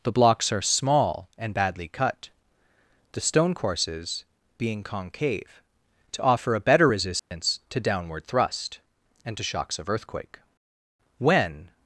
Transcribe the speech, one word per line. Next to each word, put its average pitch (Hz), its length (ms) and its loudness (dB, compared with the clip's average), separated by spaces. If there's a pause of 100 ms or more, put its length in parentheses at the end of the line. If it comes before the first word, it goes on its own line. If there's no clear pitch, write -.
The 120 80 0
blocks 117 400 6
are 104 100 0
small 131 760 0
and 110 160 -6
badly 90 360 -2
cut, - 400 -4 (840)
the 101 100 -6
stone 170 320 2
courses 85 680 -4 (340)
being 110 260 -4
concave, 101 760 -6 (520)
to - 100 -8
offer 123 320 4
a 107 60 -2
better 156 260 6
resistance 90 760 -2 (100)
to - 100 -2
downward 87 460 -4
thrust - 540 -2 (440)
and 113 120 -8
to 107 60 -6
shocks - 360 -6
of 82 100 -8
earthquake. - 500 -6 (760)
When 98 540 0 (160)